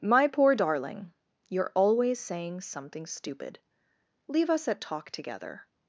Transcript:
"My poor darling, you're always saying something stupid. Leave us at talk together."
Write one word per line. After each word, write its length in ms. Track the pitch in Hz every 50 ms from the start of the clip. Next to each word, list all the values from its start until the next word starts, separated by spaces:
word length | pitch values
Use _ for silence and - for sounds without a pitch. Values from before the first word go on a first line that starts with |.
| -
"My 240 | 202 233 254 285
poor 300 | 294 - 294 277 269 269
darling, 580 | 214 185 156 156 143 127 147 - - 196 170 _ _ _ _ _ _ _ _
you're 220 | 185 185 185 - _
always 440 | 185 190 208 220 240 247 247 254 247
saying 420 | - - 185 170 170 175 175 185
something 440 | - - - 147 135 147 - 160 160
stupid. 540 | 160 - - - - 139 139 - - - - _ _ _ _ _ _ _ _ _ _ _ _ _
Leave 220 | - 277 320 330 320
us 180 | 320 311 -
at 120 | 254 208 -
talk 300 | - - 160 151 - -
together." 580 | - - 147 - 113 95 - 87 76 - - _ _ _ _